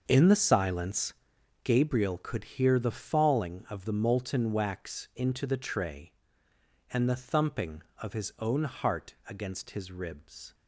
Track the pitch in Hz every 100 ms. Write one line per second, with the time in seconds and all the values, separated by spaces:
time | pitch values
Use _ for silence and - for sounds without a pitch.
0 | - 127 180 202 - 107 95 87 90 -
1 | - - _ _ _ _ - 120 151 123
2 | 98 90 - 107 - - 131 127 120 117
3 | - 156 156 131 87 90 - 98 95 104
4 | 113 123 127 131 113 107 104 95 - -
5 | - - 127 127 127 131 - 107 87 71
6 | 85 _ _ _ _ _ _ _ _ 123
7 | 123 123 - 156 151 139 85 78 _ -
8 | 104 110 101 - 110 135 147 - 120 87
9 | - _ - 98 101 95 - 104 92 90
10 | 87 73 - - - _